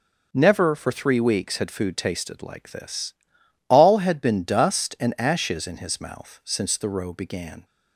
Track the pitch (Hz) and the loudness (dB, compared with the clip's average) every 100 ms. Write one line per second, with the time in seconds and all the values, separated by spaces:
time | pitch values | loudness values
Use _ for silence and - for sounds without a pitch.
0 | _ _ _ 127 165 208 170 151 - - | _ _ _ 4 4 6 2 0 -4 -2
1 | 143 123 120 101 - - 92 - 101 85 | 0 2 2 0 -2 -6 -6 -2 -4 -2
2 | 98 85 - - - - - - - - | -4 -4 -10 -12 -14 -14 -14 -16 -12 -12
3 | - _ _ _ _ _ _ 127 175 214 | -12 _ _ _ _ _ _ 8 8 6
4 | 180 151 127 101 85 107 160 - - - | 0 0 0 0 0 2 2 0 -6 -4
5 | 120 - 123 175 - 80 90 82 90 - | -4 0 -2 -2 -4 -6 -6 -10 -8 -8
6 | 80 - - - - - 98 - 107 98 | -8 -14 -20 -20 -8 -6 -4 -4 -4 -4
7 | 90 85 95 92 82 - - _ _ | -6 -8 -10 -8 -12 -16 -20 _ _